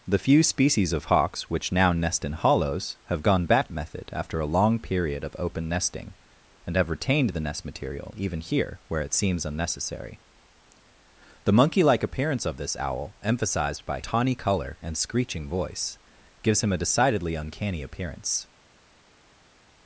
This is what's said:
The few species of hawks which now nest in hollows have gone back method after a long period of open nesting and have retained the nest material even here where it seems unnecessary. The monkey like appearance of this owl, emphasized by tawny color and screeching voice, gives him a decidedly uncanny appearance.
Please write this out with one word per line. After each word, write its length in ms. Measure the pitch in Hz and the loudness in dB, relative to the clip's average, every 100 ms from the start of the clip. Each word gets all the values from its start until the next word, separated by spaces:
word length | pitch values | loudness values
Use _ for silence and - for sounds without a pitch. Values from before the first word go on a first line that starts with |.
| - | 2
The 120 | 95 | 0
few 220 | - 147 | 6 6
species 520 | 160 - 139 110 87 | 6 2 2 4 2
of 120 | 80 | 0
hawks 440 | - 85 73 - - | 2 4 4 -4 -4
which 220 | 82 - | -4 0
now 220 | 90 92 | 4 4
nest 320 | 85 82 - | 4 0 -2
in 80 | 73 | -4
hollows 640 | 78 131 135 73 78 - - | 0 2 2 0 -2 -6 -12
have 160 | - 85 | -4 0
gone 260 | 92 95 85 | 4 2 4
back 220 | 120 - | 2 2
method 380 | 80 76 - - | -6 -6 -10 -8
after 260 | 82 - 82 | -8 -4 -2
a 80 | 76 | 0
long 320 | 87 107 113 | 4 4 2
period 460 | - 92 82 71 | 0 0 0 -2
of 100 | 78 - | -6 -4
open 280 | 87 82 82 | -4 -4 -2
nesting 480 | 87 - - - - _ _ _ _ - | -2 -2 -6 -12 -16 _ _ _ _ -2
and 100 | 90 | 0
have 140 | 82 | 0
retained 400 | 80 - 147 123 | -2 0 2 2
the 100 | 82 | 0
nest 240 | 78 73 | -4 -6
material 480 | 71 - 67 69 - | -10 -8 -8 -8 -10
even 280 | - 98 82 | -6 -4 -4
here 380 | - 147 - 87 _ | -2 -2 -2 -6 _
where 120 | 80 | -4
it 140 | 71 | -2
seems 320 | - 98 87 78 | 0 0 0 -2
unnecessary. 760 | 76 82 - - 69 58 - _ _ _ _ _ _ _ _ _ _ - - | -4 -4 -4 -8 -8 -10 -14 _ _ _ _ _ _ _ _ _ _ -20 -2
The 100 | - | 4
monkey 280 | 104 151 196 | 6 6 6
like 200 | 151 117 | 4 4
appearance 420 | 107 - 147 135 | 2 -2 -2 -2
of 140 | 85 67 | -2 -4
this 180 | 73 - | -6 -4
owl, 400 | 69 64 73 - | -4 -4 -6 -6
emphasized 640 | 104 120 107 92 73 73 - | -2 0 0 0 -2 -4 -6
by 140 | 67 | -6
tawny 360 | - 117 127 | -2 0 0
color 440 | 127 104 95 65 - | 0 0 0 -2 -8
and 160 | 82 82 | -8 -6
screeching 520 | - 123 123 82 71 | -2 -2 -2 -4 -4
voice, 500 | 90 - - - - _ - - _ | -4 -4 -6 -8 -10 _ -20 -20 _
gives 220 | 113 107 | 0 2
him 100 | 107 | 2
a 60 | 90 | 0
decidedly 560 | 80 - 135 104 82 | 0 2 2 2 -2
uncanny 480 | 80 78 - 104 85 | -4 -6 -4 -4 -4
appearance. 640 | 67 - 87 - - - - _ _ _ _ _ _ _ _ _ _ _ _ _ | -8 -8 -10 -8 -6 -6 -8 _ _ _ _ _ _ _ _ _ _ _ _ _